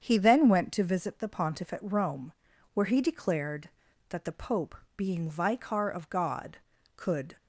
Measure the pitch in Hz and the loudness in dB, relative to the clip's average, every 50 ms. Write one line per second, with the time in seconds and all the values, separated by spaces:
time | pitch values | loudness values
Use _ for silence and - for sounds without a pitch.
0 | - - 233 208 185 220 240 302 311 240 196 180 165 - - - 196 170 190 180 | 2 2 2 6 8 8 8 8 8 8 6 6 4 0 -2 -2 0 0 -2 -2
1 | - 202 - _ - 208 - - 175 156 160 - 175 - 247 - - 202 202 208 | -2 -6 -8 _ -12 -10 -4 -4 -4 -4 -2 -6 -8 -10 -10 -10 -6 -2 0 0
2 | 196 156 143 135 127 151 - _ _ _ _ _ _ _ _ 202 208 190 233 269 | 0 0 -4 -6 -10 -14 -16 _ _ _ _ _ _ _ _ -2 0 2 2 2
3 | 254 330 - - - - 170 151 143 147 147 151 151 - _ _ _ _ _ _ | 2 0 -2 -2 -2 0 0 0 -2 -4 -8 -10 -12 -16 _ _ _ _ _ _
4 | _ _ - 170 _ - - - - - 247 190 147 - - - - _ _ - | _ _ -10 -8 _ -10 -12 -12 -6 -2 -2 -2 -2 -4 -10 -20 -20 _ _ -6
5 | 196 190 185 165 165 160 151 165 170 196 233 - - - 214 208 208 202 - 175 | -4 -4 -2 -4 -4 -6 -4 -2 -2 -2 -2 -4 -6 -6 -4 -2 -2 -4 -4 -8
6 | 156 _ - 180 175 147 127 127 - - - - _ _ _ _ _ _ _ - | -12 _ -4 -2 -2 -2 -4 -6 -10 -14 -18 -20 _ _ _ _ _ _ _ -8
7 | - - - 139 135 165 - _ _ | -4 -4 -4 -4 -6 -10 -14 _ _